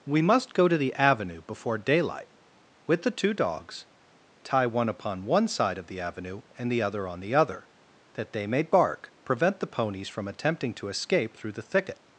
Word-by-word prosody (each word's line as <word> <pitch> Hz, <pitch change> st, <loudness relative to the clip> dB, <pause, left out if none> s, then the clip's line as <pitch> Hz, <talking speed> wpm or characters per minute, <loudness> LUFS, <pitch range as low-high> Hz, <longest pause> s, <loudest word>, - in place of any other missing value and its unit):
We 150 Hz, +2 st, +3 dB
must 250 Hz, +9 st, +4 dB
go 180 Hz, -2 st, +7 dB
to 170 Hz, -1 st, +3 dB
the 135 Hz, -4 st, 0 dB
avenue 105 Hz, -, +3 dB
before 110 Hz, +4 st, -5 dB
daylight, 105 Hz, -, +1 dB, 0.6 s
with 165 Hz, +3 st, +2 dB
the 250 Hz, -, +2 dB
two 200 Hz, -1 st, 0 dB
dogs, -, -, -4 dB, 0.6 s
tie 130 Hz, -2 st, +3 dB
one 120 Hz, -1 st, 0 dB
upon 100 Hz, -3 st, -6 dB
one 190 Hz, -, +4 dB
side 215 Hz, -, 0 dB
of 95 Hz, -3 st, -12 dB
the 95 Hz, -, -9 dB
avenue 90 Hz, +3 st, -8 dB, 0.2 s
and 120 Hz, 0 st, -3 dB
the 120 Hz, -1 st, +1 dB
other 100 Hz, -1 st, -2 dB
on 90 Hz, -1 st, -9 dB
the 105 Hz, +9 st, -4 dB
other, 155 Hz, 0 st, +2 dB, 0.5 s
that -, -, -8 dB
they 105 Hz, -1 st, -4 dB
may 130 Hz, +7 st, +2 dB
bark 160 Hz, -, +2 dB
prevent 190 Hz, +4 st, +2 dB
the -, -, -4 dB
ponies 100 Hz, -5 st, -4 dB
from 105 Hz, -3 st, -7 dB
attempting 140 Hz, +2 st, -2 dB
to 100 Hz, -, -8 dB
escape 110 Hz, +3 st, 0 dB
through 110 Hz, -, -9 dB
the -, -, -10 dB
thicket. 195 Hz, 0 st, -1 dB
120 Hz, 195 wpm, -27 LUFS, 100-160 Hz, 0.6 s, go